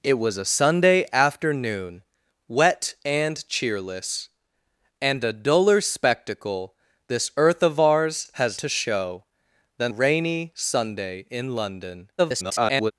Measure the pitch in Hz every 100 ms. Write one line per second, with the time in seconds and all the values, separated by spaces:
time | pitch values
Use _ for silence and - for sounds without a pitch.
0 | 135 131 113 98 95 - 143 170 185 185
1 | - 127 143 - 160 143 120 101 90 87
2 | _ _ _ _ _ 117 170 - - -
3 | 143 147 156 151 - - 123 101 95 92
4 | - - - _ _ _ _ _ _ _
5 | 139 139 117 110 117 165 196 202 - -
6 | 131 117 - - 104 95 92 _ _ _
7 | _ 120 - - 160 170 170 151 156 151
8 | 160 156 - - 123 98 147 - - 104
9 | 92 90 _ _ _ _ _ _ 120 107
10 | 135 160 165 165 165 - - 131 110 104
11 | 95 92 95 120 131 117 104 95 92 90
12 | 92 - 165 127 - - - 135 110